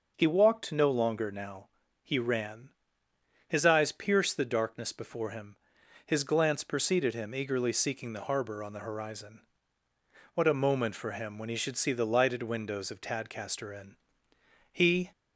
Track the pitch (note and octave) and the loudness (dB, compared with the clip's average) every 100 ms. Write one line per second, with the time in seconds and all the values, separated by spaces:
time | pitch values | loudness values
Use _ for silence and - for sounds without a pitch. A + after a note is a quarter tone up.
0 | _ - D#3+ F3 G#3+ A3+ - D3 D3 B2 | _ 0 2 6 6 4 -4 2 4 4
1 | A2+ A2 G#2+ G2 G2+ G2 G2+ _ _ _ | 0 0 -4 -6 -10 -12 -18 _ _ _
2 | _ C#3 A#2 A#2 G#2+ A2 C3 _ _ _ | _ -2 2 0 -2 -12 -20 _ _ _
3 | _ _ _ _ _ D#3 E3 D#3+ D3 - | _ _ _ _ _ 2 4 4 2 -2
4 | - G3 F#3 - B2 A2+ A2+ - A2+ - | 2 2 2 -2 0 0 -2 -4 -8 -8
5 | A2 A#2 G#2+ A2 G#2 - _ _ _ - | -10 -6 -6 -6 -14 -20 _ _ _ -20
6 | - D3+ C#3+ D#3 D#3 C#3+ - C#3+ - F#3 | -4 -2 2 2 4 0 -4 -2 2 2
7 | C3+ A2+ G#2+ C3 C3+ B2+ B2 A2 D3+ C3 | 2 -2 -6 -6 -2 0 0 0 0 -2
8 | A#2+ G#2+ - C#3 A2 G#2 G#2 G#2 A2+ G#2+ | -8 -8 -2 -2 -2 -6 -8 -8 -8 -8
9 | A2 G#2+ G#2 G#2+ _ _ _ _ _ _ | -8 -10 -14 -20 _ _ _ _ _ _
10 | _ - - - D#3+ C#3+ C#3 C3+ A2+ - | _ -20 -8 2 2 4 2 2 0 -2
11 | A2+ G2+ A2 G#2 A2 A2+ - B2 - A#2+ | -8 -6 -8 -8 -6 -4 -4 -2 -2 0
12 | A2 A#2+ B2+ A#2+ A#2 A#2 G#2+ G2+ F#2+ G#2 | 2 4 4 2 -4 -4 -4 -6 -6 -10
13 | - A#2 A2 - G2+ - G#2+ G2+ G2 - | -6 -6 -6 -10 -6 -6 -6 -12 -16 -20
14 | _ _ _ _ _ _ _ - F3 F3+ | _ _ _ _ _ _ _ 2 4 4
15 | F3+ _ _ | -2 _ _